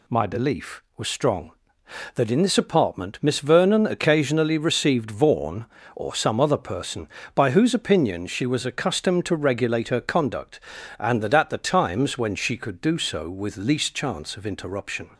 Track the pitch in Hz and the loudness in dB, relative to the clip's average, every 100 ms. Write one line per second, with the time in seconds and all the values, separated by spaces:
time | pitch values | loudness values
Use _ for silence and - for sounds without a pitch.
0 | _ 117 101 98 139 113 - - _ - | _ -2 0 -2 -2 -4 -8 -16 _ -10
1 | 113 - 131 92 78 _ _ _ _ - | -8 0 0 0 -8 _ _ _ _ -16
2 | - - 110 123 190 240 - 160 101 90 | -10 -4 0 2 2 2 2 2 2 -2
3 | 92 - 147 139 139 165 190 220 214 107 | -10 -2 -2 -2 4 6 6 4 2 2
4 | 160 156 131 156 156 156 160 - 156 127 | 2 4 2 0 0 0 0 0 2 0
5 | 110 104 151 87 73 95 117 - - - | -2 2 4 4 -2 -6 -12 -20 -20 -10
6 | 69 - 135 113 147 139 - 92 - - | -8 -2 0 2 2 2 -2 -8 -8 -12
7 | 80 - - - 139 151 240 247 - 196 | -12 -16 -4 2 4 6 4 2 2 4
8 | 120 87 87 - 127 127 127 - 190 - | 4 0 -6 -4 -2 -2 -4 -4 -2 0
9 | - 180 170 160 143 120 120 117 110 123 | 0 0 0 0 2 2 2 0 0 -4
10 | - 180 139 85 - - - - - - | 0 0 0 -4 -10 -20 -20 -18 -18 -6
11 | 110 117 107 151 147 120 - 185 123 95 | -2 0 4 2 2 -6 0 2 2 0
12 | 135 - 110 95 - 113 - 95 156 165 | -2 0 -4 -2 -4 -4 -8 -4 -2 -2
13 | - 82 80 95 101 95 110 147 - - | -4 -4 -6 -6 -6 -4 -2 0 -2 -4
14 | 143 85 76 - 101 92 92 98 - - | -6 -6 -10 -10 -8 -8 -8 -8 -8 -12
15 | 82 | -10